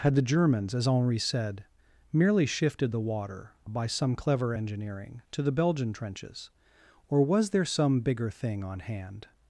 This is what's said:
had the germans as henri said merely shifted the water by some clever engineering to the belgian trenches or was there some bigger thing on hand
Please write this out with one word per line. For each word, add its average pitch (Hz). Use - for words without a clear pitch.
had 143
the 135
germans 127
as 123
henri 123
said 104
merely 180
shifted 143
the 113
water 107
by 117
some 127
clever 123
engineering 107
to 151
the 143
belgian 139
trenches -
or 143
was 196
there 190
some 139
bigger 117
thing 107
on 95
hand 98